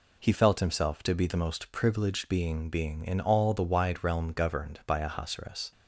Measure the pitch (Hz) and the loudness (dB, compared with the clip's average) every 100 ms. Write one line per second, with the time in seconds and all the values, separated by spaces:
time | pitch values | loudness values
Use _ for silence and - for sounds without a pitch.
0 | _ _ - 104 110 95 90 - 78 76 | _ _ 0 6 4 4 0 0 -2 -2
1 | - 87 90 87 82 - - - 117 110 | -2 0 2 0 -2 -4 -10 0 0 2
2 | 101 95 - 92 85 80 80 82 78 78 | -2 -2 -2 0 0 -2 -2 -2 -2 -4
3 | - 92 - 107 107 104 87 90 90 87 | -2 -2 2 4 4 2 2 2 2 0
4 | 85 85 82 80 82 76 76 76 - 76 | 0 0 -2 0 0 -2 -6 -12 -2 -2
5 | 78 - - - - - - _ | -2 -6 -8 -10 -10 -10 -12 _